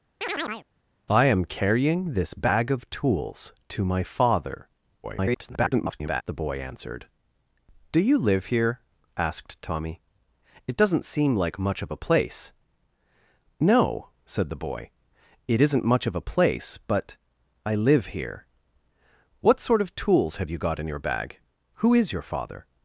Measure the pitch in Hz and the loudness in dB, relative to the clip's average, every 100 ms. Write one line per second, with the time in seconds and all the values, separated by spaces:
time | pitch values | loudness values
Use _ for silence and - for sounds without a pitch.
0 | _ _ 330 359 277 220 - _ _ _ | _ _ -6 -4 -6 -8 -14 _ _ _
1 | - 107 139 98 85 - 98 117 143 175 | 0 2 4 2 0 -2 0 2 2 0
2 | 180 107 85 - 80 104 120 131 - - | -2 -2 -2 -2 0 0 0 -4 -6 -2
3 | 139 87 55 - - _ _ - 92 92 | 0 0 -2 -8 -12 _ _ -2 0 0
4 | 92 - 123 95 69 - - _ _ _ | -2 0 2 2 -2 -12 -14 _ _ _
5 | 55 - 95 123 - - - 127 - - | -10 -2 0 -2 -6 -2 0 0 -2 -6
6 | 76 67 - 78 76 67 65 62 60 60 | -4 -4 -4 -6 -4 -4 -8 -10 -10 -10
7 | - _ _ _ _ _ _ - _ 156 | -14 _ _ _ _ _ _ -20 _ 0
8 | 208 277 120 95 - 117 117 120 _ _ | 2 2 4 2 2 0 0 -2 _ _
9 | _ - 82 - - - - 80 80 80 | _ -4 -4 -4 -14 -16 -6 -4 -4 -8
10 | _ _ _ _ _ - - 123 208 170 | _ _ _ _ _ -14 -10 2 2 2
11 | - 147 147 110 85 - 98 95 87 78 | 0 0 2 2 0 0 -2 -2 -6 -8
12 | - 160 - - - _ _ _ _ _ | 2 2 2 -6 -8 _ _ _ _ _
13 | _ _ _ _ _ _ 165 247 73 57 | _ _ _ _ _ _ 4 4 4 -2
14 | - _ - - 80 76 78 58 - _ | -10 _ -6 -2 -2 -4 -6 -8 -10 _
15 | _ _ _ _ - 113 143 143 117 123 | _ _ _ _ -2 4 4 4 2 2
16 | 113 85 - - 160 60 - - - 101 | 0 -4 -4 2 2 0 -8 -12 -2 -2
17 | - - _ _ _ _ 107 107 113 147 | -2 -20 _ _ _ _ -4 0 4 4
18 | - 92 60 50 _ _ _ _ _ _ | 2 -8 -8 -10 _ _ _ _ _ _
19 | _ _ _ _ 202 254 - 220 190 - | _ _ _ _ 2 4 2 2 2 -4
20 | - 175 82 - 82 80 85 80 78 73 | 2 4 2 -2 -4 -2 -2 -2 -4 -4
21 | 73 58 58 - _ _ _ - 233 240 | -4 -4 -6 -12 _ _ _ -2 4 4
22 | 208 85 - 69 - 50 _ _ | 2 -4 -6 -6 -6 -12 _ _